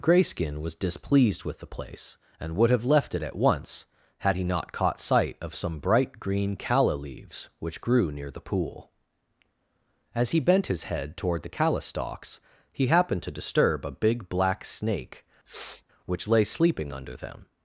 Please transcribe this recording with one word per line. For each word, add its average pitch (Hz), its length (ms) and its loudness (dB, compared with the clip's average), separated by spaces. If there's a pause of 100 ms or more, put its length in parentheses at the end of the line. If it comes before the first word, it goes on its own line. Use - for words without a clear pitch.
Grayskin 87 600 4
was 82 120 -4
displeased 110 680 2
with 76 160 -6
the - 80 -12
place - 500 -10 (220)
and 80 160 -4
would 110 160 6
have 113 120 4
left 139 300 2
it 82 80 -2
at 76 140 -6
once 98 500 0 (340)
had 98 160 2
he 92 120 0
not 90 280 -2
caught - 280 0
sight 123 400 2
of 82 140 -8
some 82 240 -4
bright 113 420 2
green 101 340 0
calla 120 380 2
leaves 67 560 -10 (100)
which 80 220 -6
grew 117 300 2
near 71 200 -8
the - 100 -12
pool. - 520 -6 (1200)
As 120 160 2
he 165 100 2
bent 180 280 4
his 87 160 -2
head 76 320 -6
toward 85 260 -2
the - 80 -10
calla 151 320 0
stalks, - 580 -8 (320)
he 135 140 0
happened 143 380 2
to 80 80 -6
disturb 82 520 0
a 71 80 -6
big 110 380 0
black 92 340 0
snake, - 640 -6 (800)
which 90 220 -4
lay 110 160 6
sleeping 90 500 0
under 67 220 -10
them. - 300 -12 (180)